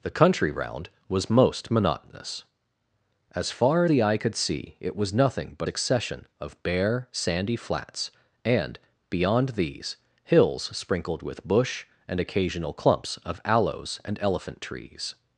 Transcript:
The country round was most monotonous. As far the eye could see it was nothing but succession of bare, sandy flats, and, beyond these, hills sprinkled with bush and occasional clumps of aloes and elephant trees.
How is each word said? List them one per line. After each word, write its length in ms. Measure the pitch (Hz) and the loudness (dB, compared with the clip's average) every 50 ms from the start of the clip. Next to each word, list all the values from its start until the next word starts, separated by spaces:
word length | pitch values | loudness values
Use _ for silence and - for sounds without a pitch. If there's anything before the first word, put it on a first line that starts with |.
| _ | _
The 80 | 95 | -8
country 400 | - - 151 185 185 - - 76 | 4 6 6 6 6 2 0 -2
round 380 | - - 65 57 55 67 87 - _ _ _ | 0 -4 -6 -6 -8 -10 -12 -12 _ _ _
was 220 | _ 92 95 - - | _ 0 0 2 4
most 400 | 110 127 123 - - - - - | 6 6 6 6 4 -2 -6 0
monotonous. 760 | 113 113 101 85 65 - _ - - - - - - - - _ _ _ _ _ _ _ _ _ _ _ _ _ _ _ _ _ - | 0 2 2 2 0 -2 _ -18 -18 -14 -12 -12 -12 -14 -16 _ _ _ _ _ _ _ _ _ _ _ _ _ _ _ _ _ -6
As 180 | 90 87 - | -4 -4 -4
far 340 | - - 117 131 156 175 175 | 0 2 4 4 4 4 4
the 160 | 170 151 127 107 | 4 4 4 4
eye 140 | 104 107 | 4 2
could 180 | 107 - 120 104 | 0 0 -2 -2
see 420 | - - - 82 67 - - - _ | -2 -2 -2 -2 -4 -4 -10 -16 _
it 160 | - 90 - | -8 -6 -2
was 180 | - 104 92 95 | -2 -2 0 2
nothing 420 | 117 135 131 - - 76 73 76 - | 2 2 2 2 -4 -8 -8 -8 -6
but 100 | 82 | -6
succession 640 | 78 - - - - 131 117 - - 67 65 - _ _ _ | -4 -4 -4 -2 0 0 0 0 -4 -8 -10 -12 _ _ _
of 220 | 73 73 - _ | -12 -12 -12 _
bare, 460 | _ 87 87 90 95 107 120 123 123 _ | _ -2 0 2 2 0 0 -2 -6 _
sandy 440 | - - - - 85 87 98 107 120 | -10 -4 -2 -2 -2 0 -2 -2 -4
flats, 540 | 110 - - 85 76 - - - - - - _ _ _ _ _ _ _ | -6 -4 -4 -4 -4 -4 -8 -10 -10 -10 -10 _ _ _ _ _ _ _
and, 340 | 117 123 110 73 62 60 - _ _ _ _ _ _ | 2 2 2 0 -4 -10 -14 _ _ _ _ _ _
beyond 400 | - 85 87 92 110 123 135 131 | -2 0 2 2 4 2 2 0
these, 460 | 117 104 87 73 67 - - - - _ _ _ _ _ _ | 0 -2 -2 -2 -4 -10 -12 -12 -14 _ _ _ _ _ _
hills 460 | - 170 165 113 73 65 64 - - | 4 6 6 6 6 2 -6 -8 -10
sprinkled 500 | - - - - 98 87 78 - 82 73 | -10 -12 -4 -4 -4 -2 -2 -4 -6 -4
with 240 | 76 69 65 - - | -6 -10 -10 -10 -2
bush 400 | 80 95 113 131 - - - - _ _ _ _ - | 2 2 4 4 2 -4 -10 -12 _ _ _ _ -6
and 120 | 92 90 | -4 -4
occasional 520 | 85 - - 101 92 87 - 87 82 73 | -4 -2 0 0 0 0 -2 -4 -6 -6
clumps 460 | 71 - - 139 95 - - - - - _ | -8 2 2 2 2 2 -2 -10 -12 -10 _
of 160 | 85 85 - _ | -10 -10 -6 _
aloes 560 | - 110 117 101 80 - - - - - - _ | 2 2 2 2 0 -2 -6 -10 -12 -12 -10 _
and 140 | 101 104 - | -8 -6 -2
elephant 400 | 101 101 90 80 - - - - | -2 -2 -2 -2 -4 -8 -12 -12
trees. 540 | - - - 62 57 - - - - - - _ _ _ _ | -12 -12 -12 -12 -14 -16 -14 -12 -12 -12 -12 _ _ _ _